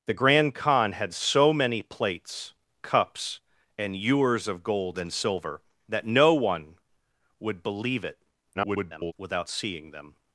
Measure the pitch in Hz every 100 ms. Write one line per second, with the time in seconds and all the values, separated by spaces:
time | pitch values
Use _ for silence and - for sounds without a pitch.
0 | - 110 131 147 151 - 147 131 107 -
1 | 101 85 - 143 147 156 127 113 - -
2 | 104 87 - - - _ _ _ - 120
3 | 92 - - - _ _ _ - 104 95
4 | 107 139 131 117 107 90 98 101 92 87
5 | 85 - 113 95 80 73 _ _ _ 107
6 | 110 120 156 156 110 85 76 87 _ _
7 | _ _ _ _ 110 95 107 101 120 127
8 | 87 - _ _ _ 95 101 101 90 80
9 | 85 - 95 90 85 - 113 85 78 73
10 | 73 _ _